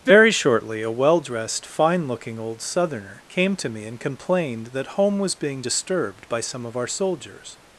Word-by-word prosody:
Very 220 +4 +10
shortly 110 - +2
a 115 - -3
well 140 +9 +4
dressed, 115 -7 -4
fine 160 0 +2
looking 115 -2 -7
old 115 0 -8
Southerner 115 - -3
came 195 0 +2
to 150 -6 -4
me 110 -2 -10
and 115 +2 -12
complained 145 - -2
that 135 +7 -7
home 200 0 +3
was 190 -3 0
being 140 -4 -5
disturbed 125 - -2
by 120 - -2
some 120 +1 -6
of 115 +1 -11
our 125 -1 -3
soldiers. 175 - -5
130 Hz, 185 wpm, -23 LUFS, 115-180 Hz, -, Very